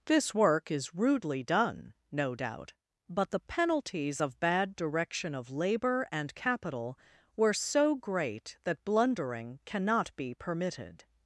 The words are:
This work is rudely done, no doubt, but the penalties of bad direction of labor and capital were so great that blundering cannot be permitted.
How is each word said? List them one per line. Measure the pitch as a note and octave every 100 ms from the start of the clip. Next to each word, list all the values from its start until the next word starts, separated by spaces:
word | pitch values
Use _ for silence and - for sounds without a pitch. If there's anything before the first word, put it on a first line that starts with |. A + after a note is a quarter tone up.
This | - D#4 -
work | G#3 G3+ D#3 -
is | D3 B2+
rudely | E3+ B3 C#4 D#3+ C3+
done, | B2 F3+ A3+ G2 A#1+ - _
no | C#3+ C#3
doubt, | A#2+ B2 A#2 - _ _ _ -
but | F#3 F#3+
the | F#3
penalties | - - E4+ D#4 - F3 C#3+ C#3
of | D3 B2
bad | E3+ F3+ G3 G3
direction | D#3+ D#3 E3 - D#3+
of | C#3 A#2+
labor | C#3 F3+ A3+ B3+ B3+ -
and | D#3 D3
capital | - B3+ B3 E3+ C3 A#2 B2+ _ _ _
were | - A3
so | G3+ - D4 D4+
great | C#4+ G#3+ F#3 C#3 G#2+ - -
that | - E3
blundering | - G#3+ B3+ A3 C3+ A#2 A#2 C3
cannot | - G#3 F#3+ A3+ F3
be | - C3
permitted. | B2 - E3+ F3+ E3+ F2+ E3 - _